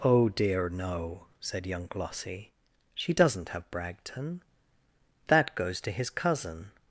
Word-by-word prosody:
"Oh, 120 -3 +8
dear 95 -3 +2
no," 90 -1 -5
said 95 0 -5
young 90 -2 -4
Glossy. 95 +3 -7 0.4
"She 170 - 0
doesn't 135 - +5
have 85 0 -8
Bragton. 115 - -7 0.9
That - - +7
goes 90 0 -2
to 120 - -3
his 125 +3 -2
cousin." 100 - -1
95 Hz, 130 wpm, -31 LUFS, 90-120 Hz, 0.9 s, Oh